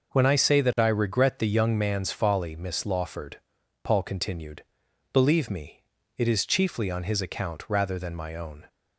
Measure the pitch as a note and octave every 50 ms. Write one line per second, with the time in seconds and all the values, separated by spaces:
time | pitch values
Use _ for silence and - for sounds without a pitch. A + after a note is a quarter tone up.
0 | _ _ _ C3+ B2+ C3+ C#3+ C3+ - - D3 C#3+ C3 B2 A#2 - A2+ A2+ A2 G#2
1 | G#2 G2 G2 B2 C3 C3+ - - A2+ G#2+ G2+ A2 A2 A2+ A2+ G#2+ G#2 G#2 G2+ G2
2 | F#2+ - - - A2+ G#2 G2+ F#2+ F2 E2 D#2 D#2 F2+ F2+ - - - G#2 F#2+ F2+
3 | F2+ - - E2+ D2+ C#2+ - - _ _ _ _ _ _ _ _ _ - A2 G2
4 | F#2 - G2 F#2 - - F2+ E2 D#2 D2+ D#2 - - _ _ _ _ _ _ _
5 | _ _ - C3 C3 C#3 E3 E3 C3 - G#2 E2 D2 D2+ - _ _ _ _ _
6 | _ _ _ - A#2+ A2+ A2+ G2+ - - - - F#3+ F3+ - - G#2+ F#2 F2+ F2+
7 | F2 F#2 G#2+ G2 F#2+ F2 - - G2+ E2+ D#2+ D#2 - - G#2 G2+ G2+ F#2 F#2+ F2+
8 | F2+ F2 E2+ E2 D#2 D#2+ E2 E2 E2+ D#2 D2+ D2+ - - _ _ _ _ _